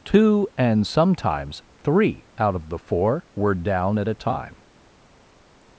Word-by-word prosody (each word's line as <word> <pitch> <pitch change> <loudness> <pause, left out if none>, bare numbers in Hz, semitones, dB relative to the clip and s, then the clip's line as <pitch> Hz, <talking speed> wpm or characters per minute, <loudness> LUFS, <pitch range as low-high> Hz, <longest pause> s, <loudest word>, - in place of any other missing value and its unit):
Two 210 -1 +5
and 110 -5 +3
sometimes 155 - 0 0.2
three - - +2
out 105 -3 +1
of 80 -4 -8
the 85 -1 -7
four 115 - -1
were 100 0 +1
down 95 +3 -1
at 100 - -3
a 110 - -1
time. - - -5
105 Hz, 135 wpm, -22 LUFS, -, 0.2 s, Two